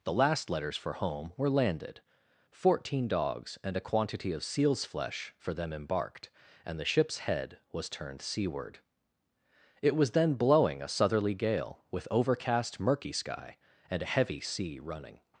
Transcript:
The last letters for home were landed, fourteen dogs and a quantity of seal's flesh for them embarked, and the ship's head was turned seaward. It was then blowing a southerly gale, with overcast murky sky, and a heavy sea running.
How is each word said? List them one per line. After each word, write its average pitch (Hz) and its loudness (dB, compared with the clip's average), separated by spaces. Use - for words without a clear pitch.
The 82 -2
last 135 2
letters 76 -2
for 76 -6
home 80 -4
were 143 0
landed, 117 0
fourteen 139 2
dogs 73 -2
and 92 -2
a 92 0
quantity 107 0
of 78 -4
seal's 143 2
flesh - -6
for - -4
them 80 -4
embarked, 78 -4
and 80 -6
the 78 -4
ship's - 0
head 69 -2
was 82 -6
turned 69 -10
seaward. 76 -4
It 143 4
was 147 4
then 160 4
blowing 120 6
a 69 -8
southerly 104 2
gale, 95 -2
with 92 -4
overcast 120 2
murky 113 0
sky, - -8
and 87 -2
a - -4
heavy 110 2
sea 78 -6
running. 69 -10